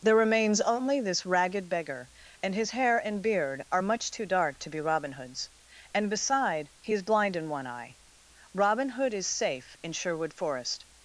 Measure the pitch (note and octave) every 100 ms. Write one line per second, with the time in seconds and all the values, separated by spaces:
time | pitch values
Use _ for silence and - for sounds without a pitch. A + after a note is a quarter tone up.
0 | A3 A3 A3 A3 A3 G#3 - A#3 B3+ C#4
1 | G3+ F3 F#3 F3+ F#3 G3+ F3+ F3 D3+ C3
2 | B2+ - - - G3 F#3+ A3 A3+ B3+ A#3
3 | G#3+ G#3 G#3 G3 C#3 C3+ - F#3 G3 A#3
4 | - - F#3+ F#3 D#3 C3+ D#3+ D#3 D3+ D#3+
5 | C#3+ C3+ B2+ C3 - - - - - G3+
6 | G#3 G#3 - C4+ A#3+ D#3+ D3 - - G#3+
7 | F#3 G#3+ G3+ F3 D#3+ D3 C3 A#2+ A#2+ -
8 | - - - - - F#3 G3+ A3 C4+ A#3+
9 | C4+ G#3 F3+ - G#3 C3 - - E3+ D#3+
10 | F3+ E3 D#3+ - E3 C3 A#2+ - - -